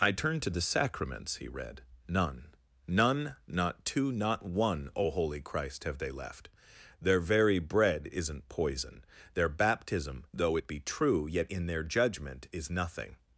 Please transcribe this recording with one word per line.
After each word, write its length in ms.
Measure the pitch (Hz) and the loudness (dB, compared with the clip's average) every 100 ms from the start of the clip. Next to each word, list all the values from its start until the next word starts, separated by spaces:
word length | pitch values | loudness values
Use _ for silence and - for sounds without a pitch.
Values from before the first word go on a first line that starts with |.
"I 80 | 101 | 2
turn 280 | 98 156 160 | 2 -2 0
to 100 | - | -2
the 120 | 87 | -2
Sacraments," 720 | - - 131 - 67 55 - | 0 0 0 -2 -6 -6 -8
he 120 | - 62 | -8 -8
read, 360 | 65 60 - - - - | -8 -10 -12 -20 -20 -2
"none, 460 | 92 80 64 64 - _ _ - | 2 2 -2 -16 -20 _ _ 0
none, 480 | 90 120 143 147 131 | 4 4 4 -4 -12
not 400 | - 87 87 - | -6 0 0 -2
two, 260 | - - 135 | -4 0 0
not 320 | 120 104 110 | 0 0 -2
one, 460 | 101 90 113 80 67 | -2 2 2 2 -4
O 160 | - 82 | 0 0
holy 300 | 85 80 73 | 2 0 -2
Christ, 420 | 71 80 69 - | -6 -6 -6 -6
have 160 | 80 71 | -6 -4
they 100 | 69 | -6
left. 400 | 67 65 - - - - - - - | -6 -10 -12 -18 -20 -20 -20 -20 -2
Their 200 | 95 92 | 4 4
very 400 | 82 107 107 95 | 6 6 6 4
bread 480 | 78 104 104 78 73 | 2 4 4 4 -4
isn't 420 | - 78 71 - | -4 -4 -6 -8
poison. 560 | - 76 67 - - - - - | -2 0 -2 -8 -12 -20 -20 -6
Their 120 | - 82 | 0 0
baptism, 760 | 76 107 113 - 98 71 65 - | 2 2 2 -2 -2 -2 -10 -10
though 240 | - 85 | 0 2
it 140 | 80 - | 2 -2
be 100 | 73 | -8
true, 480 | - - 151 92 76 | -8 0 2 2 2
yet 240 | 85 82 | -2 -2
in 160 | 95 85 | -2 -2
their 160 | 82 | -2
judgment 640 | 80 117 123 87 71 65 - | 0 2 2 0 -10 -12 -10
is 180 | 82 73 | -10 -4
nothing. 460 | 87 87 - 50 - _ | -2 -2 -6 -12 -14 _